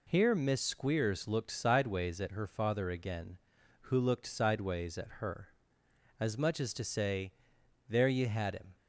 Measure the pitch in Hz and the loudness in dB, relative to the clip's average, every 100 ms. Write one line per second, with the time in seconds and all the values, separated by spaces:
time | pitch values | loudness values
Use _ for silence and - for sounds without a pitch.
0 | - 170 233 208 135 135 - - 131 156 | 0 2 4 4 2 2 -2 -2 0 2
1 | 110 92 - 110 - - 120 127 127 95 | 2 0 0 -2 -2 -2 4 4 4 0
2 | 87 85 95 95 101 - 107 104 92 87 | -2 -2 -4 -4 -6 -2 0 0 -2 -4
3 | 95 87 82 90 _ _ _ _ - 131 | -4 -6 -8 -14 _ _ _ _ 0 2
4 | 123 123 - - 110 107 95 87 85 90 | 2 0 -4 0 2 2 0 -2 -4 -6
5 | 107 - 104 - 92 _ _ _ _ _ | -10 -6 -6 -6 -14 _ _ _ _ _
6 | _ _ 110 110 156 160 123 - 110 - | _ _ -4 0 0 0 -4 -4 -4 0
7 | 101 95 95 _ _ _ _ _ - 113 | 0 0 -4 _ _ _ _ _ -2 2
8 | 135 131 123 110 101 92 95 - | 4 2 0 0 -2 -4 -14 -20